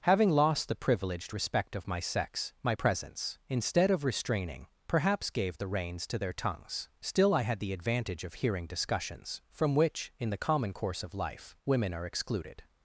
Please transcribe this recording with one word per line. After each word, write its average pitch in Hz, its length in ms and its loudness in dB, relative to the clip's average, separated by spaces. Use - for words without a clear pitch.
Having 196 260 6
lost 151 360 4
the - 80 -2
privileged 95 600 0
respect - 420 -2
of 92 100 -6
my 90 140 -2
sex, - 540 -4
my 120 100 0
presence, - 680 -2
instead 170 400 4
of 165 160 2
restraining, 104 640 -2
perhaps 180 440 0
gave 95 260 -2
the 101 100 -4
reins 90 380 -2
to - 140 -4
their 92 160 -2
tongues; - 560 -6
still 196 340 4
I 131 100 2
had 107 160 0
the 98 120 -2
advantage 95 540 -2
of 85 80 -10
hearing 92 340 0
discussions, - 800 -4
from 147 260 0
which, 151 440 2
in 113 140 -2
the 101 120 -4
common 131 300 0
course 92 280 -4
of 92 120 -10
life, - 500 -6
women 117 300 2
are 85 120 -6
excluded. - 580 -6